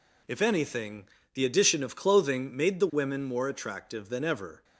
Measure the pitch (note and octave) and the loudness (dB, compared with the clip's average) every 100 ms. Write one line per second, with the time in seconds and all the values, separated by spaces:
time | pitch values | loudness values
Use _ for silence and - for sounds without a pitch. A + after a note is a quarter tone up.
0 | _ _ - B2 G#3+ F#3 C#3 A#2+ G#2+ G#2 | _ _ -10 0 2 2 0 -4 -6 -12
1 | F#2 _ _ - C3 D#3+ G3+ D#3+ C3 - | -16 _ _ -2 2 4 4 2 -4 -2
2 | F#3 G3+ C#3+ C3 C3 B2+ E3+ F#3 F#3 D3 | 4 4 4 -2 -4 0 0 2 0 2
3 | C#3 C#3 C3+ B2 C3 C#3 A2+ F#2+ - A#2 | 0 -2 -2 -2 -2 -4 -8 -10 -8 -10
4 | G2 B2 D#3 C3 F2+ D#2 _ | -6 -4 -2 -4 -6 -14 _